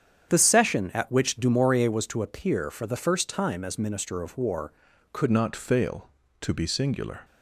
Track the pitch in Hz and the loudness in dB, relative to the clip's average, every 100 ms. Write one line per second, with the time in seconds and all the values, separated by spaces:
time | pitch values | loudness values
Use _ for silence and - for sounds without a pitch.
0 | _ _ _ 170 - 220 226 135 92 113 | _ _ _ 4 6 6 4 0 -2 -4
1 | - 127 131 - 123 120 131 127 120 110 | 2 2 2 0 2 4 4 4 2 0
2 | 107 117 101 - 190 110 73 - 110 120 | -4 -4 -6 -4 -2 -2 -4 -8 -6 -4
3 | 170 175 - - 196 90 95 - 107 101 | -2 -2 -2 -4 -4 -4 -6 -4 -4 -4
4 | - 90 85 - 120 85 76 _ _ _ | -6 -6 -6 -4 -2 -2 -6 _ _ _
5 | _ - 127 110 113 - - 127 101 - | _ -2 2 2 2 -6 0 0 0 -4
6 | - _ _ _ - 85 110 - 139 120 | -14 _ _ _ -6 -2 -2 -2 -2 -2
7 | 53 - - _ | -6 -10 -18 _